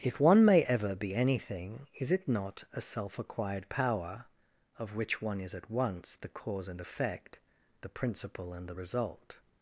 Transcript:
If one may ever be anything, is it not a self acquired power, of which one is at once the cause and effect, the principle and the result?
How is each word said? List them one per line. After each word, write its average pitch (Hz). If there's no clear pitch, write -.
If -
one 185
may 196
ever 104
be 95
anything, 117
is 135
it 185
not 101
a 120
self -
acquired 101
power, 110
of 107
which 110
one 104
is 92
at 92
once 110
the -
cause 98
and 90
effect, -
the -
principle 95
and 90
the 87
result? 92